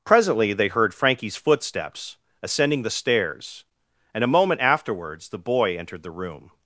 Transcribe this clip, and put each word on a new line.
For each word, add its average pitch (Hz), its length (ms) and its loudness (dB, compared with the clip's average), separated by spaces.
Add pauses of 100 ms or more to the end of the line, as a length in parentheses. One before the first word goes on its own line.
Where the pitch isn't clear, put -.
Presently 139 480 4
they 101 140 2
heard 107 260 0
Frankie's 123 420 0
footsteps - 800 -2 (240)
ascending 143 400 -2
the 110 80 -4
stairs 98 760 -4 (480)
and 113 100 -2
a 120 40 0
moment 165 340 2
afterwards 95 680 -2
the 107 80 -10
boy 104 400 0
entered 85 260 -12
the 87 80 -12
room. 82 400 -12 (140)